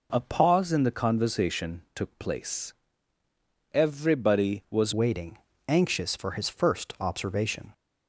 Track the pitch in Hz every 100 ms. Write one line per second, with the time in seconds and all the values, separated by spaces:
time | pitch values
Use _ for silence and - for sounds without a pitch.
0 | _ 120 - - 170 180 180 156 127 -
1 | 117 113 117 - 90 - 82 85 _ -
2 | 95 _ - 71 - - - _ _ _
3 | _ _ _ _ _ _ _ 147 156 143
4 | 156 147 107 101 101 104 _ 107 107 107
5 | 120 92 87 - _ _ - 160 180 -
6 | 87 - 95 107 104 - 170 110 - -
7 | 90 - 98 101 110 - - _ _ _